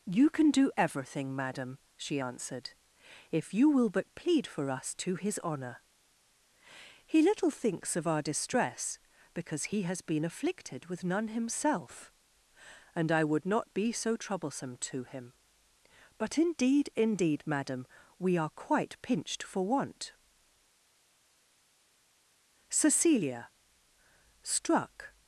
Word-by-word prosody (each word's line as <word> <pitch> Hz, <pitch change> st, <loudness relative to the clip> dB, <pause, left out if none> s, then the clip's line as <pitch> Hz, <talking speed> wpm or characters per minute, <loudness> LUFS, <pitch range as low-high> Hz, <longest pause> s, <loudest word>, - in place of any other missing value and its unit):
"You 245 Hz, -, +6 dB
can 315 Hz, -1 st, +5 dB
do 270 Hz, 0 st, +5 dB
everything, 140 Hz, -3 st, -1 dB
madam," 130 Hz, -1 st, -5 dB, 0.2 s
she 145 Hz, -, -4 dB
answered, 125 Hz, -1 st, -7 dB, 0.6 s
"if 160 Hz, +2 st, -2 dB
you 275 Hz, +9 st, +7 dB
will 250 Hz, -6 st, +5 dB
but 190 Hz, -2 st, -3 dB
plead 325 Hz, -8 st, +2 dB
for 145 Hz, -5 st, -5 dB
us 130 Hz, -1 st, -4 dB
to 185 Hz, 0 st, -3 dB
his 205 Hz, +2 st, -3 dB
honour: 135 Hz, -8 st, -7 dB, 1.2 s
he 315 Hz, -1 st, +5 dB
little 380 Hz, -1 st, +4 dB
thinks 210 Hz, -9 st, -2 dB
of 170 Hz, -, -2 dB
our 155 Hz, -2 st, +2 dB
distress, 150 Hz, -2 st, -1 dB, 0.4 s
because 160 Hz, +2 st, -4 dB
he 210 Hz, -, 0 dB
has 180 Hz, -2 st, -3 dB
been 155 Hz, 0 st, -2 dB
afflicted 170 Hz, -, -5 dB
with 180 Hz, 0 st, -8 dB
none 200 Hz, +5 st, -1 dB
himself, 235 Hz, +6 st, -2 dB, 0.8 s
and 165 Hz, -1 st, 0 dB
I 160 Hz, -1 st, +5 dB
would 155 Hz, +2 st, +1 dB
not 215 Hz, +5 st, -1 dB
be 210 Hz, +5 st, +1 dB
so 225 Hz, 0 st, -1 dB
troublesome 145 Hz, -, -7 dB
to 130 Hz, +1 st, -5 dB
him, 125 Hz, -1 st, -14 dB, 0.8 s
but 220 Hz, +6 st, -4 dB
indeed, 285 Hz, -4 st, +4 dB
indeed, 200 Hz, -9 st, +2 dB
madam, 135 Hz, -4 st, -3 dB, 0.4 s
we 180 Hz, -1 st, +2 dB
are 155 Hz, -2 st, -1 dB
quite 300 Hz, -, -1 dB
pinched 250 Hz, -, -2 dB
for 190 Hz, -2 st, -3 dB
want!" 275 Hz, +5 st, -2 dB, 2.6 s
Cecilia, 260 Hz, -, +5 dB, 0.9 s
struck -, -, 0 dB
180 Hz, 125 wpm, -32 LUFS, 145-235 Hz, 2.6 s, you